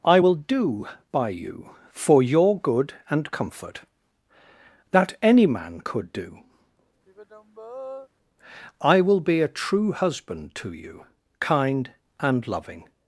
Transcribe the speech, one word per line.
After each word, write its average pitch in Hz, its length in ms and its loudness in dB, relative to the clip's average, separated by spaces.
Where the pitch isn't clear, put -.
I 175 160 6
will 185 180 6
do 156 520 -2
by 123 200 -2
you, - 400 -12
for 143 320 4
your 170 380 2
good 135 320 0
and 151 220 -2
comfort, - 480 -10
that 185 280 2
any 233 240 8
man 85 400 -4
could 92 280 -6
do. 82 280 -10
I 170 200 4
will 190 180 2
be 165 200 0
a 151 80 0
true 202 440 -4
husband 92 640 -8
to 87 180 -12
you, 80 320 -18
kind 135 520 -2
and 127 280 0
loving. 85 400 -10